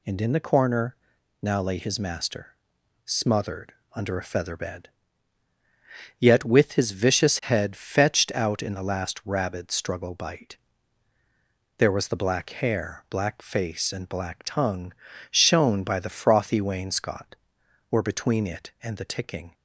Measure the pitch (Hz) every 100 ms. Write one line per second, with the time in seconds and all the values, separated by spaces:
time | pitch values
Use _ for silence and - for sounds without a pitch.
0 | - 95 110 156 - 143 127 120 120 _
1 | _ _ _ _ 104 101 95 90 - 98
2 | 95 85 - - - _ _ _ _ _
3 | - - 123 110 101 82 - _ _ -
4 | 101 92 - 98 87 85 85 85 - _
5 | _ _ _ _ _ _ _ _ _ -
6 | - _ 120 120 117 127 151 - 117 95
7 | 120 - 151 - - 117 101 101 - -
8 | 147 - - 127 110 104 113 98 95 95
9 | 92 - 101 98 92 90 87 - - 90
10 | 90 90 80 - - - _ _ _ _
11 | _ _ _ _ _ _ _ _ 110 98
12 | - 90 95 90 - - 127 101 82 -
13 | _ 95 101 - - 107 87 85 - 95
14 | 92 90 87 - - - 127 92 90 -
15 | - - - - - 165 139 101 92 95
16 | 90 - - 110 - 110 98 95 92 -
17 | - - - - _ _ _ _ _ 113
18 | 104 - - 113 101 80 - _ 117 101
19 | - - - 82 85 _